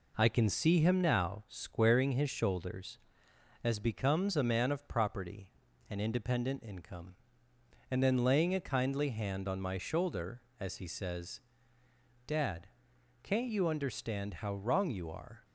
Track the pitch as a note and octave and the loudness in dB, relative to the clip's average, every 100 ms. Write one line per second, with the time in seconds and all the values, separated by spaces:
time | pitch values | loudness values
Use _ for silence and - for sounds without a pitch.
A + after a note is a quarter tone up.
0 | _ - A2+ - A2 - D#3+ F3 D#3+ F#3 | _ 2 4 4 2 2 2 4 4 4
1 | F3+ G#2+ F2 G2+ - - - - A2 B2 | 2 2 0 -4 -12 -14 -8 2 4 6
2 | C3+ B2+ C#3+ - G#2+ F2+ F2+ F#2 - - | 4 0 -2 0 0 0 -4 -8 -12 -16
3 | _ _ _ _ - - A#2+ G#2+ A2+ - | _ _ _ _ -20 -6 -2 0 0 0
4 | C3+ D#3+ G3 E3 A#2+ A2+ B2+ C#3+ - A#2+ | 0 2 0 2 2 2 2 -2 -4 0
5 | G#2 - F#2 G2+ F#2+ _ _ _ - G2+ | 0 -2 -6 -10 -16 _ _ _ -8 -2
6 | A2 A2+ A#2 B2 A#2+ C3+ A2 F#2+ - F2 | 0 0 0 0 0 -4 -8 -12 -10 -12
7 | F2+ F#2 _ _ _ _ _ - _ C3 | -12 -18 _ _ _ _ _ -20 _ 2
8 | C3 B2+ B2 C#3 F3 F#3 - C3 C3 C#3 | 4 4 4 4 2 0 0 0 0 0
9 | D3 A2 G#2 F#2+ F#2+ F#2+ F#2+ F#2 - D#3+ | -2 -2 -2 -2 -2 -2 -2 -4 -2 0
10 | F#3 G2+ F2 A#2+ _ _ G2 - F2+ - | 0 -2 -6 -8 _ _ -8 -6 -10 -6
11 | F#2 F2 F2 - _ _ _ _ _ _ | -4 -4 -8 -14 _ _ _ _ _ _
12 | _ _ - D#3 B2+ E2 - _ _ _ | _ _ -6 -2 -2 -4 -12 _ _ _
13 | _ _ - G#3 B3+ G#3+ F3 D#3 C#3 - | _ _ -2 -2 0 0 2 2 -2 -4
14 | - G2+ G2+ F#2 G#2 G2+ G#2 D#3 F#3+ G2+ | -4 -2 -2 -4 -4 -2 0 2 2 -2
15 | E2 F2+ - A#2 _ | -4 -8 -12 -16 _